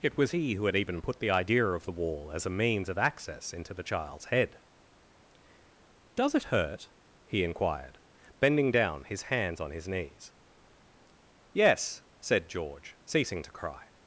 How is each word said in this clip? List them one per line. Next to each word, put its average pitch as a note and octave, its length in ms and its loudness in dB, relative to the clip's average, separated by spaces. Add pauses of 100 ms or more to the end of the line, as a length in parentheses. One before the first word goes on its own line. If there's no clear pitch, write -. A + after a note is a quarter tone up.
It - 160 -2
was C#3 140 2
he D#3 240 0
who G2+ 120 0
had F#2+ 120 2
even F2+ 240 0
put - 180 -4
the A2 100 0
idea G2 360 4
of F2+ 200 0
the F#2+ 60 -6
wall D#2+ 400 -4
as E2+ 140 -6
a F#2+ 40 -2
means G2+ 380 0
of F#2 100 -4
access - 560 -4
into F2 200 -10
the F#2 100 -10
child's D2+ 420 -6
head. A#2+ 340 0 (1600)
"Does C#4 180 2
it D4 120 2
hurt?" F2 440 0 (380)
he G2+ 160 2
inquired, D#2+ 560 -2 (400)
bending C#3 320 4
down, F#2 320 2
his - 200 -6
hands F#2+ 360 -2
on D2+ 120 -6
his D#2+ 160 -8
knees. F#2 440 -6 (1200)
"Yes," - 500 4 (180)
said G2 280 2
George, D2 480 -8 (100)
ceasing B2+ 360 -2
to - 100 -14
cry. - 360 -10 (180)